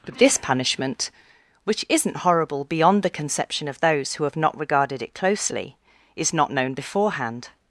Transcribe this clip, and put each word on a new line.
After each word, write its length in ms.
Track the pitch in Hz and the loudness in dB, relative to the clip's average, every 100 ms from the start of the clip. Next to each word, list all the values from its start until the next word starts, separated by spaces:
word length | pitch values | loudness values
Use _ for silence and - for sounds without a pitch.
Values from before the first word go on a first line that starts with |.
But 140 | - - | -14 4
this 200 | 277 - | 4 4
punishment, 720 | - 131 127 - 135 - - _ _ _ _ _ | 0 0 0 -2 -4 -6 -8 _ _ _ _ _
which 220 | - 220 - | -4 -4 0
isn't 300 | 311 214 - | 0 0 0
horrible 460 | 185 170 156 139 | 2 2 0 -4
beyond 380 | 143 160 165 202 | -4 2 4 4
the 60 | 190 | 2
conception 580 | - 147 - - - 147 | -2 -4 -4 -4 -4 -6
of 120 | 135 | 0
those 360 | 165 151 135 | 2 2 -2
who 80 | - | -2
have 120 | 147 | -2
not 220 | 160 156 - | 0 0 0
regarded 440 | 151 143 139 135 | 0 2 2 -2
it 120 | - | -10
closely, 640 | - 190 208 - 113 92 _ _ _ _ | -2 0 0 -2 -4 -8 _ _ _ _
is 180 | - 156 | -4 -2
not 180 | 165 147 | 2 0
known 220 | 139 131 | 0 -2
beforehand. 760 | 135 - 202 208 143 120 117 - _ _ | -4 -4 0 0 -2 -6 -6 -14 _ _